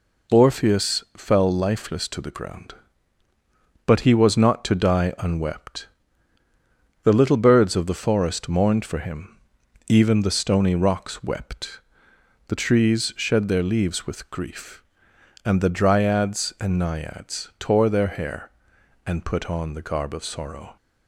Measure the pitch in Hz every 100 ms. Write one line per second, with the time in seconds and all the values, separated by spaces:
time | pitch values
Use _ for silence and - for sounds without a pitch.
0 | _ _ _ 117 131 - 113 101 - -
1 | _ - - 101 92 92 95 107 - 80
2 | - - 73 - - - - - _ _
3 | _ _ _ _ _ _ _ _ - 110
4 | 131 113 110 110 113 - - 95 90 90
5 | 90 - 87 82 78 - - - - _
6 | _ _ _ _ _ _ _ _ _ _
7 | - 107 135 135 123 123 101 95 87 87
8 | - 104 87 - - 87 104 110 - 78
9 | 90 76 92 _ _ _ _ _ - 110
10 | 110 107 98 - - 98 95 87 95 92
11 | - - - 62 - - - - _ _
12 | _ _ _ _ - - - 120 113 113
13 | - - - 113 101 92 90 113 92 -
14 | - 69 - - 85 - - - _ _
15 | _ _ _ _ 113 95 92 87 98 101
16 | 104 104 101 101 - - 101 90 85 80
17 | 76 - - - - _ - 107 110 104
18 | 101 - 73 - - _ _ _ _ _
19 | - 85 - 90 - 85 80 76 - 76
20 | 73 76 - - 76 73 - - _ _